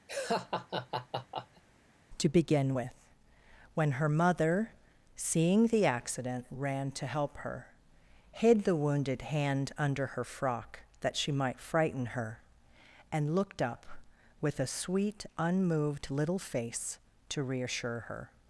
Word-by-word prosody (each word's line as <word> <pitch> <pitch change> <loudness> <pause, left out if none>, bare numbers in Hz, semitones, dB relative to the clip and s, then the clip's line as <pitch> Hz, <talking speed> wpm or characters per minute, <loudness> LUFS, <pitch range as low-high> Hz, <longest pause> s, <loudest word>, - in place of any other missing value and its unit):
To 175 - +4
begin 145 -5 +4
with, 125 -1 -3 0.8
when 155 -3 +3
her 155 +4 +1
mother, 170 +5 +4 0.5
seeing 185 +7 +5
the 225 -4 +5
accident, 125 0 -1
ran 135 0 -3
to 140 +1 -5
help 145 +1 -2
her, 65 0 -8 0.7
hid 225 -2 +6
the 190 -5 +4
wounded 145 -3 0
hand 140 -2 0
under 140 -2 +1
her 125 -2 -5
frock 65 - -4 0.2
that - - -1
she 155 - +1
might 135 -3 -1
frighten 155 -6 +1
her, 115 -2 -6 0.7
and 155 +1 0
looked 195 +1 0
up 120 - -3 0.5
with 145 -2 -1
a 130 - +1
sweet, 195 +8 -1
unmoved 160 -5 +1
little 155 +7 0
face 120 -9 -4 0.3
to 150 - -2
reassure 125 -2 -3
her. - - -10
145 Hz, 120 wpm, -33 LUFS, 130-165 Hz, 0.8 s, hid